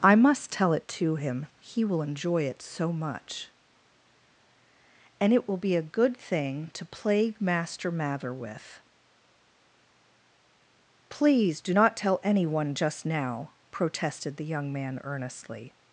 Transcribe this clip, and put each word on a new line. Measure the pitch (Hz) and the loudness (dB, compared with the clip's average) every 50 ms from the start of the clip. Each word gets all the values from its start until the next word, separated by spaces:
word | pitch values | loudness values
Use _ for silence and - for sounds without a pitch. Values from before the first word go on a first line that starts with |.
| - | 8
I | 190 208 | 8 8
must | 220 240 277 285 - - - | 8 8 6 6 2 -2 -10
tell | - - 196 175 160 | -2 0 2 2 2
it | - - - | 0 -2 -8
to | - - 180 160 160 | -4 -2 0 0 0
him | 151 143 139 123 127 147 - _ _ | -2 -2 -4 -4 -4 -6 -10 _ _
he | - - - 233 220 | -20 -8 -4 -2 0
will | 208 185 160 | 0 0 -2
enjoy | 151 143 147 143 - 175 175 170 147 | -2 -4 -6 -4 -2 -2 0 0 0
it | 131 - - | -2 -4 -8
so | - - - - 165 170 | -14 -16 -6 -4 -2 -2
much. | 170 160 160 151 120 - - - - - - - _ _ _ _ _ _ _ _ _ _ _ _ _ _ _ _ _ _ _ _ _ _ _ _ _ _ _ _ _ _ _ _ _ _ | -2 -2 -4 -6 -6 -8 -10 -12 -14 -14 -14 -16 _ _ _ _ _ _ _ _ _ _ _ _ _ _ _ _ _ _ _ _ _ _ _ _ _ _ _ _ _ _ _ _ _ _
And | 202 202 | 4 4
it | 240 247 247 | 4 4 4
will | - 196 | 0 -4
be | 180 196 196 180 | -2 0 0 0
a | 170 | 0
good | 160 156 - 220 233 262 247 | 0 -2 2 2 2 2 2
thing | - - - 190 160 143 135 135 147 160 160 _ | -4 -4 -2 -2 -2 0 -2 -4 -6 -8 -10 _
to | - 170 | -12 -14
plague | - - - - 214 208 208 220 233 214 - | -12 -14 -4 0 0 2 2 2 0 -2 -2
Master | 202 185 175 170 170 - - - - 180 | -2 0 0 0 -2 -6 -10 -6 -6 -4
Mather | 170 165 156 143 139 135 - 123 127 | -2 -2 -2 -2 -4 -4 -4 -6 -6
with." | 131 120 107 107 - - - - - _ _ _ _ _ _ _ _ _ _ _ _ _ _ _ _ _ _ _ _ _ _ _ _ _ _ _ _ _ _ _ _ _ _ _ _ _ _ _ _ _ _ _ _ _ _ | -6 -8 -10 -10 -14 -16 -20 -20 -20 _ _ _ _ _ _ _ _ _ _ _ _ _ _ _ _ _ _ _ _ _ _ _ _ _ _ _ _ _ _ _ _ _ _ _ _ _ _ _ _ _ _ _ _ _ _
"Please | - - 294 294 285 247 214 180 156 - | -2 4 4 6 6 6 4 2 0 -2
do | _ 190 180 | _ 2 4
not | 202 220 220 220 | 6 6 4 4
tell | - - 196 190 - - | 0 0 0 0 2 2
anyone | 202 208 202 175 156 151 156 151 143 143 | 2 2 4 2 2 0 0 0 -2 -2
just | - 170 151 - - - | 0 0 -2 -2 -2 -4
now," | 156 160 156 135 127 120 113 143 - _ _ _ _ | -2 -2 -2 -2 -4 -4 -6 -8 -12 _ _ _ _
protested | - - 180 160 - - 175 151 - - - 151 143 | -4 -2 -2 -2 -2 -4 -4 -4 -4 -6 -10 -10 -8
the | - 151 | -8 -8
young | 156 160 147 143 143 | -6 -4 -4 -4 -4
man | 139 139 135 131 131 - - | -4 -4 -6 -6 -8 -8 -8
earnestly. | 135 143 135 127 127 - - - - 113 110 113 139 _ _ _ _ | -8 -8 -8 -8 -10 -10 -14 -14 -14 -14 -14 -14 -18 _ _ _ _